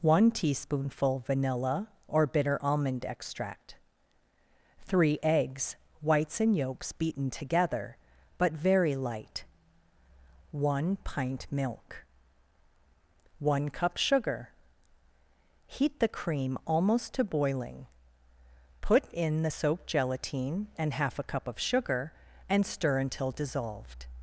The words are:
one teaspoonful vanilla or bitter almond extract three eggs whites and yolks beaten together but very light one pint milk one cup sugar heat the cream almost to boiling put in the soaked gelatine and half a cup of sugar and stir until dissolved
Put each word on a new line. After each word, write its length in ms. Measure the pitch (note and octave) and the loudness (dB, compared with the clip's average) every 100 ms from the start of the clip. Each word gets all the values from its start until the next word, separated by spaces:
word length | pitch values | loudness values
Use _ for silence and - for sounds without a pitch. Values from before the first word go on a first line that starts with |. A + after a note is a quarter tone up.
one 300 | D#3+ E3 A3+ | 6 6 6
teaspoonful 920 | A3+ D3+ C#3 - C#3+ C#3 - C3+ C3 B2 | 4 0 0 -2 -4 -4 -2 -2 0 -2
vanilla 600 | C3+ C3+ B2 B2+ D3 G#3+ _ - | 0 0 0 0 -2 -4 _ -2
or 180 | D#3 | 2
bitter 320 | D3+ D3 C#3 C#3+ | 4 2 2 0
almond 420 | C#3 D3 C#3+ B2+ | 0 0 0 -2
extract 720 | - - - - G2+ - - - _ _ _ _ _ _ _ _ _ - | -6 -8 -12 -8 -8 -10 -20 -20 _ _ _ _ _ _ _ _ _ -20
three 380 | - F#3 D#3 D3+ | 0 4 4 4
eggs 540 | D#3 D#3+ C3 C3 - - _ - | 4 2 2 -4 -8 -10 _ -6
whites 400 | D3+ D3+ D#3+ - | 2 2 2 0
and 160 | A3 F#3+ | 2 4
yolks 340 | C3 B2+ - | 0 -6 -12
beaten 380 | - E3 C#3 C3+ | -2 -2 0 -4
together 680 | - C3+ E3 F3 A#2+ G#2 - _ - _ - | -4 -2 0 2 -2 -6 -14 _ -20 _ -2
but 120 | F3+ | -2
very 440 | D3+ F3 F#3+ E3+ | 2 4 6 4
light 500 | C3+ B2+ A2 - - - _ _ _ _ _ - - - - - | 2 -2 -4 -10 -14 -14 _ _ _ _ _ -20 -20 -20 -20 -12
one 480 | D3 D3 C#3 E3 G3 | -2 0 0 0 -2
pint 420 | - - B3+ C4 - | -4 -4 -4 -4 -4
milk 520 | C#3+ C3 A2 _ - - _ _ _ _ _ _ _ _ _ _ _ _ - | -2 -2 -4 _ -20 -20 _ _ _ _ _ _ _ _ _ _ _ _ -4
one 320 | C#3+ C#3+ D3 | 0 0 -2
cup 280 | - F3 - | -2 -4 -2
sugar 560 | - C#4 F#3 A#2 A#2+ _ _ _ _ _ _ _ _ _ _ _ _ | 0 0 0 -6 -10 _ _ _ _ _ _ _ _ _ _ _ _
heat 320 | - C#4+ - | -2 -2 2
the 100 | A3 | -2
cream 480 | - - D3 C3 C3 | 0 -4 -2 -2 -4
almost 480 | - D#3+ F#3+ A#3+ - | 0 2 4 2 0
to 100 | - | -2
boiling 640 | G#3+ D3+ C#3 C3+ A#2+ B2+ C3 - - _ - - - - - - | 0 0 0 -2 -6 -12 -18 -20 -20 _ -20 -20 -20 -20 -20 -4
put 240 | - A#3 - | 4 4 2
in 300 | E3+ D#3+ D#3 | -4 0 0
the 80 | D#3+ | 0
soaked 380 | - D3+ E3 - | 0 0 0 -2
gelatine 840 | D3+ B2+ C3 - C3+ C3 F3 G#3 - | -2 0 -4 -4 -4 -4 -4 -6 -4
and 160 | D#3 | -2
half 260 | B2+ C#3 - | 0 -2 -2
a 40 | |
cup 220 | - C#3 | -4 -4
of 140 | - A#2 | -6 -6
sugar 540 | - B3+ A#3+ B2+ D3 - - - - | 0 0 0 -4 -4 -14 -20 -20 0
and 160 | G3+ | 0
stir 340 | G3 - D#3 C3+ | 0 0 0 2
until 320 | C3+ - C3 | 0 -2 -4
dissolved 760 | B2+ C#3+ C#3 A#2 G#2 A2 - - - | -2 -4 -4 -4 -8 -14 -16 -14 -14